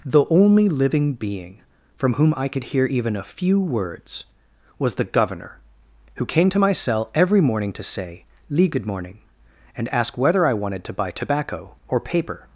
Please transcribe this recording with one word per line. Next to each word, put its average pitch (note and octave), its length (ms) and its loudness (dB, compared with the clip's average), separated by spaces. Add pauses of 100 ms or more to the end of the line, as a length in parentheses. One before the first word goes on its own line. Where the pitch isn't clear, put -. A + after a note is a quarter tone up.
The C#3 260 4
only G#3 360 6
living D3 460 0
being G2+ 480 -8 (340)
from B2+ 200 0
whom D#3 200 4
I C3+ 120 -4
could C3 180 -6
hear C3 220 0
even A#2 280 -2
a G2 60 -6
few F#3+ 400 0
words G#2+ 640 -6 (560)
was C3 160 0
the B2+ 80 -2
governor, G2 560 -2 (560)
who A#2+ 100 -4
came F3+ 240 2
to G3 80 0
my G3 160 2
cell A2 400 -2
every F3+ 260 4
morning A2 340 2
to - 100 -10
say' F2 420 -6 (240)
lee E3 180 2
good B2+ 200 -4
morning' F#2+ 320 -8 (580)
and A#2 120 -4
ask A#2+ 280 -2
whether E3 300 2
I C3 60 2
wanted G2+ 320 -4
to - 80 -10
buy F#2+ 180 -4
tobacco A2 640 -6 (120)
or D#3 120 -2
paper. - 560 -6